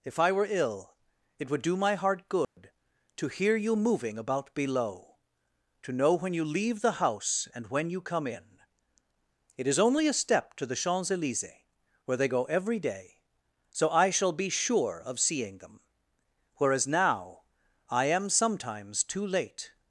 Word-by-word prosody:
If - - -11
I 170 +3 +5
were 200 +2 +2
ill, 110 - -2 0.4
it - - -8
would 150 - -1
do 175 +2 0
my 200 +1 +3
heart 195 -1 -1
good 410 +5 -3 0.5
to - - -3
hear 210 +4 +2
you 225 +1 0
moving 210 - 0
about 135 +4 -4
below, 125 -9 -3 0.7
to - - -8
know 140 +7 +4
when 185 +1 -4
you 165 -1 -1
leave 205 +9 -2
the 230 -1 +3
house 105 - 0
and 120 -2 -11
when 150 +7 -2
you 185 +1 -5
come 165 -3 -3
in. - - -10 1.0
It 130 +1 -5
is 140 - +4
only 255 - +5
a 290 - +2
step - - +1
to - - -5
the - - -5
Champs 180 +1 -1
Elysees, 150 - -3 0.4
where 130 - -1
they 135 +1 +3
go 125 -1 0
every 210 +7 -1
day, 95 - -7 0.5
so 160 - +1
I 175 +3 +6
shall 185 0 +3
be 185 +3 -3
sure 235 +6 +1
of 130 -2 -7
seeing 95 -2 +1
them, - - -22 0.7
whereas 135 -2 +3
now 110 - +1 0.5
I 125 +2 +2
am 180 +7 +1
sometimes 115 - +1
too 195 +2 -5
late. 450 - -4
170 Hz, 170 wpm, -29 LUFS, 130-195 Hz, 1.0 s, I